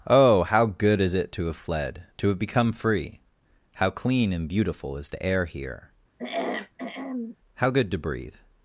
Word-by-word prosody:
Oh 135 -2 +8
how 110 +1 +5
good 105 0 +2
is 95 -2 +2
it 95 - -1
to 95 -7 -4
have 80 -2 -4
fled, 75 -6 -5
to 100 - +1
have 100 -3 -1
become 115 +2 +2
free! 110 -6 -2 0.6
How 95 0 +2
clean 120 -5 +1
and 80 -3 -4
beautiful 90 -8 -2
is 70 +3 -7
the - - -11
air 95 -1 +1
here, 70 -5 -11 1.6
how 125 - +2
good 130 -6 +2
to - - -2
breathe! - - -7
95 Hz, 165 wpm, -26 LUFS, 85-110 Hz, 1.6 s, Oh